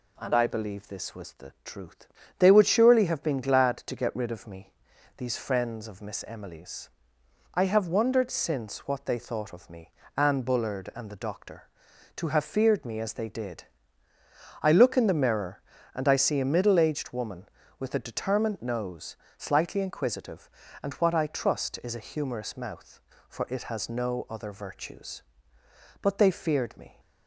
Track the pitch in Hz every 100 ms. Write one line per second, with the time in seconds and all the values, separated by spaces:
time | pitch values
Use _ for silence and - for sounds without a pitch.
0 | _ _ 113 120 120 113 107 101 - 95
1 | - - 85 _ 67 _ - 104 87 -
2 | - _ - _ 185 208 202 - 233 240
3 | 175 160 156 139 131 131 127 120 - 123
4 | 123 117 117 113 - 95 95 _ _ _
5 | - - 123 - - 127 120 113 107 98
6 | 104 - - 110 101 80 87 - - _
7 | _ _ _ _ _ - 190 208 180 185
8 | 247 254 247 - - 139 107 - - 139
9 | - 120 - 110 104 90 - 82 82 _
10 | - - 147 139 123 123 113 101 101 117
11 | 110 101 110 98 - 82 - _ _ -
12 | - - 165 151 - 208 220 208 120 110
13 | 110 - 113 113 101 82 - _ _ _
14 | _ _ _ - - - 156 170 254 262
15 | 220 165 127 110 92 98 _ - - -
16 | 135 139 - 143 131 160 196 185 160 143
17 | - 123 117 90 - _ _ _ 131 135
18 | 120 - - 208 220 202 120 120 98 85
19 | - - _ _ - 147 170 196 190 -
20 | 131 98 - 82 - - - - 147 -
21 | 165 165 156 - 208 139 - - 120 110
22 | - 151 139 117 104 - 120 87 - -
23 | _ - _ - - 127 - 110 - 117
24 | 123 123 - 110 107 98 98 - - -
25 | - - _ _ _ _ _ - - -
26 | 196 - 196 - - 143 117 - - _
27 | _ _